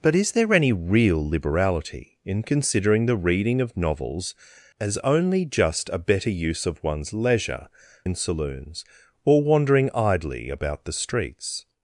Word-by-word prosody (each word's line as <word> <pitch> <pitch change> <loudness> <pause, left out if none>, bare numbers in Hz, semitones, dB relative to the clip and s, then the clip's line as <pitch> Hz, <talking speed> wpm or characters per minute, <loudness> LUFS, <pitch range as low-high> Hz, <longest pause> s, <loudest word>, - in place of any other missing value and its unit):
But 155 0 +4
is 200 +3 +3
there 225 -2 +2
any 145 -10 +6
real 90 -4 +2
liberality 80 +3 -2
in 100 +3 -3
considering 115 -6 +2
the 120 -1 +2
reading 100 +8 +1
of 120 -4 -5
novels 80 +1 -4 0.5
as 105 -1 -2
only 180 +7 +2
just 80 - 0
a - - -4
better 100 +5 0
use 80 -4 -3
of - - -5
one's 75 0 -5
leisure 115 -2 -1 0.4
in 90 0 -4
saloons 75 -2 -5 0.4
or 145 +1 +6
wandering 140 -3 +4
idly 90 - -1
about 75 -1 -6
the - - -8
streets? - - -4
105 Hz, 145 wpm, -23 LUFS, 80-135 Hz, 0.5 s, any